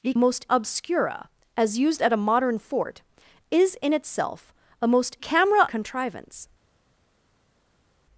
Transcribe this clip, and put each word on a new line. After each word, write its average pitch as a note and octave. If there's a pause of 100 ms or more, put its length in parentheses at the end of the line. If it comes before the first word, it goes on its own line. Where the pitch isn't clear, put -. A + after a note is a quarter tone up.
The B3+
"most B3
obscura," A#3+ (280)
as A3
used D4+
at A#3+
a G#3+
modern A#3
fort, - (500)
is F#4
in D4
itself - (300)
a A#3
most B3
camera F#4+
contrivance. - (1700)